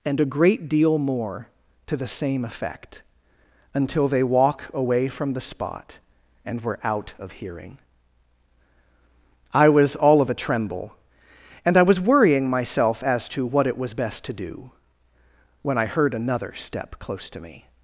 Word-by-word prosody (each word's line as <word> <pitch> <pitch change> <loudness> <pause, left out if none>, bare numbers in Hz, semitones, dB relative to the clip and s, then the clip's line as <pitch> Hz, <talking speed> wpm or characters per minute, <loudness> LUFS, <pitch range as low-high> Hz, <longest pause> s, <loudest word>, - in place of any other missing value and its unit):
"And 145 0 -2
a 150 - +4
great 165 - +2
deal 155 +1 +3
more 125 -9 -4 0.4
to - - -2
the 130 -3 -7
same 135 -1 -3
effect 115 -2 -10 0.7
until 140 +2 0
they 135 -2 +1
walk 130 +2 +2
away 125 -1 0
from 135 +1 -5
the 130 - -6
spot - - -10 0.5
and 120 0 -7
were 115 -2 -5
out 105 -2 -4
of 95 - -13
hearing. 85 -7 -14 1.8
"I 150 +2 +8
was 145 -1 +5
all 150 0 +6
of 135 - 0
a - - 0
tremble, 105 -7 -4 0.7
and 175 +2 +4
I 180 - +9
was 190 +1 +5
worrying 180 - +5
myself 120 -3 0
as 125 -4 -1
to 130 - -4
what 140 +2 +1
it 125 - -3
was 130 -1 -6
best - - -5
to - - -7
do - - -12 0.9
when 135 - -2
I 115 - +2
heard 145 +4 0
another 120 +1 -4
step - - -8
close - - -9
to - - -13
me. - - -18
135 Hz, 160 wpm, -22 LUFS, 120-150 Hz, 1.8 s, I